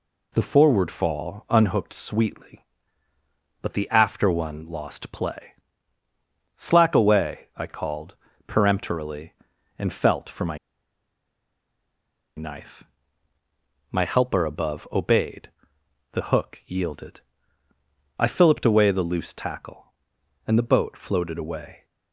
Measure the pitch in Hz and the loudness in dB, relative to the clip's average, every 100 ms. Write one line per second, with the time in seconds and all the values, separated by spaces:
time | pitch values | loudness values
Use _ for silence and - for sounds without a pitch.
0 | _ _ _ - - 143 151 110 87 - | _ _ _ -2 2 4 6 4 0 -2
1 | 85 76 82 101 _ 113 104 98 - - | -4 -2 -8 -12 _ 2 4 0 -4 -10
2 | - 104 110 - - - _ _ _ _ | -4 -2 -2 -4 -20 -20 _ _ _ _
3 | _ _ _ _ _ _ 107 - 101 113 | _ _ _ _ _ _ -4 -4 2 2
4 | 107 - 101 85 78 76 80 80 73 - | 2 2 0 2 -4 -8 -10 -10 -10 -12
5 | - - 85 - - _ _ _ _ _ | -14 -6 -6 -6 -18 _ _ _ _ _
6 | _ _ _ _ _ _ - 170 165 139 | _ _ _ _ _ _ 2 4 6 4
7 | 104 104 80 71 - - 82 - 80 76 | 4 4 2 -8 -16 -12 -10 -6 -6 -6
8 | 78 _ _ _ - 110 101 101 - 85 | -10 _ _ _ -2 2 4 2 -2 -6
9 | 76 76 80 _ _ _ _ - 104 - | -6 -10 -12 _ _ _ _ -6 -6 0
10 | 117 80 - - 87 76 _ _ _ _ | 0 0 -6 -6 -6 -6 _ _ _ _
11 | _ _ _ _ _ _ _ _ _ _ | _ _ _ _ _ _ _ _ _ _
12 | _ _ _ - 78 73 - - - _ | _ _ _ -12 -10 -10 -14 -20 -20 _
13 | _ _ _ _ _ _ _ _ _ 92 | _ _ _ _ _ _ _ _ _ -4
14 | 90 - 127 95 80 78 80 76 - 101 | 0 0 2 0 0 -2 -4 -6 -4 -4
15 | 87 113 76 - - _ _ _ _ _ | 2 2 0 -10 -20 _ _ _ _ _
16 | _ - - 123 - - _ 92 85 73 | _ -8 0 0 0 -18 _ -4 -4 -6
17 | 76 - _ _ _ _ _ _ _ _ | -14 -18 _ _ _ _ _ _ _ _
18 | _ - 117 - 170 - 120 107 104 92 | _ -4 -4 4 4 4 4 4 4 2
19 | 85 87 - - 90 76 - - _ _ | 0 -2 -4 -8 -8 -8 -14 -18 _ _
20 | _ _ _ _ - 110 117 123 85 - | _ _ _ _ 0 0 4 2 2 -8
21 | - 95 85 82 80 80 76 - _ _ | -2 -2 -2 -6 -6 -8 -12 -20 _ _
22 | _ | _